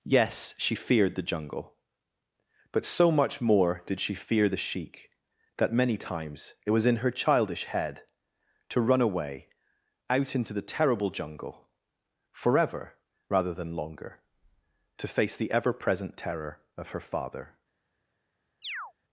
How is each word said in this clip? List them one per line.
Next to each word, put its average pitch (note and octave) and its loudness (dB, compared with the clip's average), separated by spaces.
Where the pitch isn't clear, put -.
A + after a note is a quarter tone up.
Yes, - 2
she - -2
feared G#2+ 4
the F#2 -2
jungle; D#2+ -6
but G#2+ 0
so E3+ 4
much C#3+ 2
more F#2+ 4
did F#2+ -4
she - -2
fear G#2 2
The F#2 0
Sheik - -8
that A2 0
many A#2+ 2
times D#2 -8
it G#2 -2
was A2 4
in A#2+ 4
her A#2 -2
childish A#2+ 0
head D#2 -6
to B2 2
run B2+ 4
away, D#2+ -2
out C3+ 0
into A#2 -2
the G2+ 0
terrible A2+ 0
jungle D2+ -10
forever B2 0
rather F#2 2
than E2+ -6
longer D#2+ -8
to - -6
face - 0
the A2 -4
ever A#2 0
present F#2+ -2
terror D#2+ -8
of F2 -12
her F2 -6
father. C2+ -8